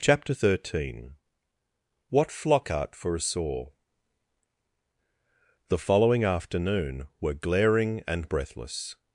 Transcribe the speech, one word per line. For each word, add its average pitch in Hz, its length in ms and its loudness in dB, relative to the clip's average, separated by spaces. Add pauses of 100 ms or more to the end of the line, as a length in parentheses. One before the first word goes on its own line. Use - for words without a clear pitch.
CHAPTER 143 300 2
thirteen 69 840 -2 (960)
WHAT 131 220 2
FLOCKART 127 640 0
FORESAW 78 800 -4 (2000)
The 90 80 2
following 113 440 4
afternoon 87 840 -2 (140)
were 76 100 -2
glaring 110 720 2
and 82 220 -4
breathless. - 680 -6 (200)